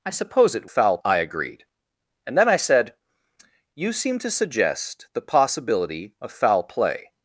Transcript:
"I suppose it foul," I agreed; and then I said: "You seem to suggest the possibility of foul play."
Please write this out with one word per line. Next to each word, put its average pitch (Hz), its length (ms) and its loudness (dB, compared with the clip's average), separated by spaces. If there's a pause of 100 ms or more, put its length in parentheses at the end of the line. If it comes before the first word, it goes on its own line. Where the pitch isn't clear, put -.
"I 190 40 -6
suppose 214 460 2
it 107 120 -6
foul," 104 380 2
I 98 140 2
agreed; 80 460 -6 (640)
and 123 100 -4
then 220 120 4
I 202 80 2
said: 127 380 0 (800)
"You 190 180 -6
seem 254 280 -4
to 240 100 -6
suggest 113 840 -4
the 120 80 -4
possibility 107 1000 -2
of - 120 -14
foul 104 320 2
play." - 480 -4 (120)